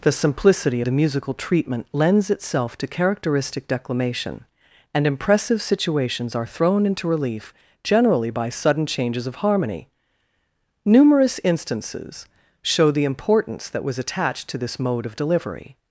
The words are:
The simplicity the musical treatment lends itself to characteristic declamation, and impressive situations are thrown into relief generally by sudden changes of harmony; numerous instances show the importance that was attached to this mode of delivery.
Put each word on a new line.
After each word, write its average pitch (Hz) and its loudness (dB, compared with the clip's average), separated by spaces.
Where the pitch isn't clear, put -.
The 151 4
simplicity 139 2
the 123 0
musical 139 0
treatment - -2
lends 185 2
itself - -2
to - -4
characteristic 160 -2
declamation, 123 -4
and 147 2
impressive 202 2
situations 135 -2
are 117 -2
thrown 196 2
into 196 -2
relief 135 -2
generally 190 4
by 117 -4
sudden 151 0
changes 120 -2
of 127 -6
harmony; 143 0
numerous 269 6
instances - -4
show 156 2
the 143 0
importance 139 -2
that - -6
was 127 -4
attached 135 -6
to - -8
this 120 -6
mode 123 -2
of 110 -8
delivery. 143 -4